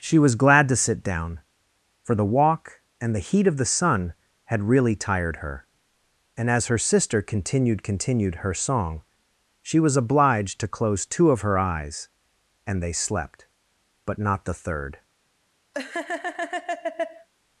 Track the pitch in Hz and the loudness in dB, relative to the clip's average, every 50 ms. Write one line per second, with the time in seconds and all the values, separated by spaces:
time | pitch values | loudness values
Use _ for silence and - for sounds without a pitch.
0 | - - 160 160 147 139 117 107 131 139 139 147 147 131 131 117 - - 110 117 | -2 4 4 6 6 6 4 4 6 6 8 6 6 4 2 0 2 0 -2 -2
1 | - 101 90 82 82 85 82 80 _ _ _ _ _ _ _ _ _ _ _ _ | -2 -4 -4 -2 -4 -6 -8 -10 _ _ _ _ _ _ _ _ _ _ _ _
2 | _ - 120 104 104 98 113 135 147 156 160 160 _ - - _ _ _ _ _ | _ -2 0 0 2 2 2 4 4 2 2 0 _ -20 -20 _ _ _ _ _
3 | 117 117 110 107 - - - 202 202 196 156 135 123 - - - 180 170 131 95 | -4 -2 -2 -2 -2 0 2 2 2 2 2 0 0 0 0 0 2 2 2 0
4 | 90 85 - _ _ _ _ _ _ - 113 104 101 104 127 135 127 117 107 101 | -2 -4 -8 _ _ _ _ _ _ -4 -4 -2 2 2 4 4 4 2 0 -2
5 | - - 95 92 87 82 76 - - 76 69 67 _ _ _ _ _ _ _ _ | -2 -2 -2 -2 -2 -2 -4 -6 -8 -10 -10 -10 _ _ _ _ _ _ _ _
6 | _ _ _ _ _ _ _ - 117 120 120 120 - - 120 107 - - 208 202 | _ _ _ _ _ _ _ -4 -2 0 0 0 2 0 0 0 2 2 2 2
7 | - - - 104 98 - 113 104 87 - - 135 131 120 113 98 - - 101 92 | 2 2 0 -2 -2 0 -4 -4 -2 0 0 2 2 2 0 0 -2 -4 -4 -4
8 | - - 127 117 101 95 87 - - 98 90 - - - 139 120 92 82 80 80 | -2 -2 0 0 0 0 -2 -4 -4 -4 -4 -4 -2 -2 0 -2 -2 -4 -6 -10
9 | _ _ _ _ _ _ _ _ _ _ _ _ _ - - 160 160 151 131 139 | _ _ _ _ _ _ _ _ _ _ _ _ _ 0 0 2 2 4 2 2
10 | 120 110 135 147 143 135 120 107 101 92 - - - 98 - - 120 107 104 92 | 0 2 2 4 4 4 4 2 -2 -4 -4 -6 -6 -6 -4 -2 0 0 0 -2
11 | - _ - - 175 160 135 101 104 104 98 92 95 92 82 78 76 73 - - | -4 _ 0 4 4 4 4 2 2 0 2 2 0 0 -2 -4 -6 -8 -10 -12
12 | - _ _ _ _ _ _ _ _ _ _ _ _ 104 98 92 87 85 82 - | -16 _ _ _ _ _ _ _ _ _ _ _ _ -4 -4 -2 -2 -4 -4 -4
13 | - - 107 90 73 - - _ - _ _ _ _ _ _ _ _ _ _ _ | -4 -4 -4 -4 -6 -8 -14 _ -20 _ _ _ _ _ _ _ _ _ _ _
14 | _ - 98 - 104 101 98 95 _ 92 85 - - 92 82 73 69 69 73 _ | _ -8 -6 -2 -2 -2 -2 -2 _ -8 -8 -8 -6 -6 -6 -6 -8 -10 -14 _
15 | _ _ _ _ _ _ _ _ _ _ _ _ _ _ _ 285 269 - - 349 | _ _ _ _ _ _ _ _ _ _ _ _ _ _ _ -12 -12 -8 -10 -10
16 | 320 330 349 330 349 359 - - 339 339 359 339 - - 339 339 - 330 330 330 | -8 -6 -8 -8 -8 -10 -8 -8 -8 -6 -8 -10 -6 -8 -8 -6 -8 -10 -6 -6
17 | 330 330 - - - _ _ _ _ _ _ _ | -8 -8 -8 -20 -20 _ _ _ _ _ _ _